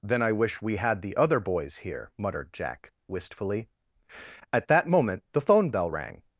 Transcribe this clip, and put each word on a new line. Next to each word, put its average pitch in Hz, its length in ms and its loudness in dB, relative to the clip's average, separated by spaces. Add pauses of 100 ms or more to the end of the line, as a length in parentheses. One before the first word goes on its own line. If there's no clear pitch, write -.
"Then 117 200 2
I 113 80 2
wish 110 320 0
we 107 140 -2
had 107 260 0
the 98 120 -8
other 151 240 2
boys 87 460 -4
here," 67 320 -8
muttered 82 360 -6
Jack, 64 400 -8 (160)
wistfully. 98 580 -6 (880)
At 120 160 0
that 156 180 6
moment 123 460 2
the 147 80 2
'phone 196 300 6
bell 87 200 0
rang. 71 340 -6 (180)